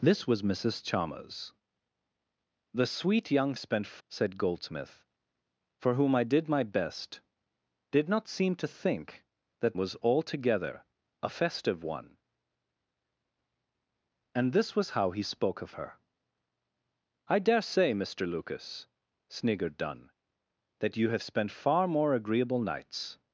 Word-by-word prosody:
This 185 +6 +5
was 115 -5 +2
Missus 100 +3 0
Chalmers. - - -4 1.2
"The 125 0 +3
sweet 205 - +1
young 140 -1 +3
spent," 105 -3 -3
said 95 -1 -2
Goldsmith, 85 -1 -4 0.7
"for 125 -1 +2
whom 135 0 +4
I 120 -2 +3
did 155 +3 +4
my 145 -3 +3
best, 105 -4 -4 0.7
did 145 +2 +4
not 220 +2 0
seem 185 -1 +1
to 155 - -3
think 150 - -4 0.4
that 115 -6 +1
was 95 0 -2
altogether 125 - +1 0.4
a - - -1
festive 165 - -1
one," 80 -1 -8 2.2
and 125 +1 +2
this 220 - +2
was 205 - +1
how 95 -2 +3
he 105 +2 -3
spoke 95 - -2
of - - -11
her. - - -9 1.3
"I 195 - +5
dare 225 +2 +5
say, 185 0 +4
Mister 95 -1 -3
Lucas," 85 - -7 0.4
sniggered 100 -10 -1
Dunn, 65 -3 -6 0.7
"that 105 +1 -1
you 115 0 +3
have 115 - 0
spent 105 -2 -3
far 170 +6 +5
more 150 -4 +3
agreeable 120 +2 +1
nights." 110 -4 -5
125 Hz, 130 wpm, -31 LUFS, 105-155 Hz, 2.2 s, This